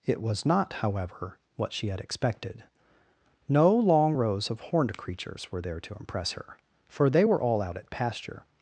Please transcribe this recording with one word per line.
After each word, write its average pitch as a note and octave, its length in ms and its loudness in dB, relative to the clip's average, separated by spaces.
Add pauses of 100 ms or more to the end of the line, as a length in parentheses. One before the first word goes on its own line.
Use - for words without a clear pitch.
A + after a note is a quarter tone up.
It - 160 0
was A2 240 -2
not, F3+ 280 2
however, F#2+ 640 -4 (180)
what G#2+ 180 -4
she - 140 -6
had G2 120 -4
expected. - 640 -4 (840)
No D#3 280 6
long D#3+ 380 4
rows A2 380 0
of A2+ 100 -4
horned C3+ 360 0
creatures - 560 -10
were F2+ 100 -4
there E2 180 -6
to - 160 -12
impress F#2 360 -6
her, - 260 -14 (300)
for C#3 220 4
they D#3+ 140 6
were G#3+ 180 4
all A2+ 220 2
out F2+ 140 -4
at - 140 -12
pasture. - 540 -4 (180)